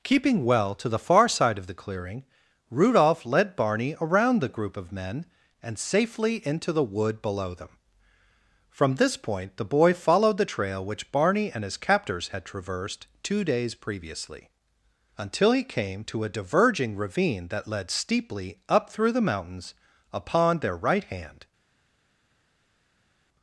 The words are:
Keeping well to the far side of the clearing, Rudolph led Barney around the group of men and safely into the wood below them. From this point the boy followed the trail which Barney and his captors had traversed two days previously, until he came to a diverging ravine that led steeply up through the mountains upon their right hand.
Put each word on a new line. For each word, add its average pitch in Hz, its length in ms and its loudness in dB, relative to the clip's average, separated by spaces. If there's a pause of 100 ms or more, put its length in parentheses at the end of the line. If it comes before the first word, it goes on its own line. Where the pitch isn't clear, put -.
Keeping 262 400 2
well 113 320 4
to - 140 -6
the 110 100 0
far 208 280 6
side 113 320 2
of 92 80 -12
the 92 80 -10
clearing, 95 500 -10 (440)
Rudolph 165 560 4
led 175 300 2
Barney 117 460 0
around 208 380 4
the 127 100 0
group 101 260 -4
of 92 160 -10
men 98 340 -6 (360)
and 113 160 -10
safely 226 680 0
into 160 260 -2
the 156 120 2
wood 107 380 -2
below 98 320 -2
them. - 240 -16 (920)
From 131 260 2
this 247 200 2
point 98 420 -6
the 113 80 -4
boy 151 280 4
followed 196 440 4
the 202 80 0
trail 95 420 -2
which 104 260 -8
Barney 185 400 2
and 107 140 -6
his 95 120 -8
captors 190 520 -2
had 95 160 -10
traversed 92 600 -10 (160)
two 202 200 -2
days 120 320 -2
previously, 82 760 -12 (680)
until 110 340 0
he 262 140 0
came 101 400 -6
to 110 180 -6
a 107 60 -4
diverging 120 680 0
ravine 101 540 -4
that 104 180 -6
led 101 240 -6
steeply 101 760 -4
up 202 220 2
through 226 220 -2
the 247 80 0
mountains 92 540 -4 (380)
upon 170 460 0
their 95 180 -4
right 131 280 -2
hand. 85 420 -14 (2000)